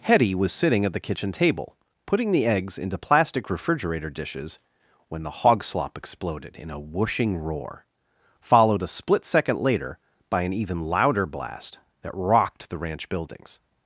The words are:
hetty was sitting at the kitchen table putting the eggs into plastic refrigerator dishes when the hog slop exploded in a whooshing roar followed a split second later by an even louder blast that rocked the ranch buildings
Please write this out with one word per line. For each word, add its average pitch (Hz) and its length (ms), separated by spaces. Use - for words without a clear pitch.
hetty 139 320
was 92 180
sitting 123 320
at 95 100
the 92 60
kitchen 98 320
table 113 440
putting 214 240
the 147 140
eggs 98 320
into 92 200
plastic 147 520
refrigerator 82 600
dishes 76 500
when - 140
the 151 60
hog 117 340
slop 76 340
exploded - 580
in 78 160
a 73 80
whooshing 95 580
roar 78 480
followed 110 420
a 90 60
split - 380
second 143 340
later 85 400
by 92 120
an 90 120
even 90 320
louder 101 400
blast 67 520
that - 140
rocked 98 540
the 90 80
ranch 80 320
buildings - 500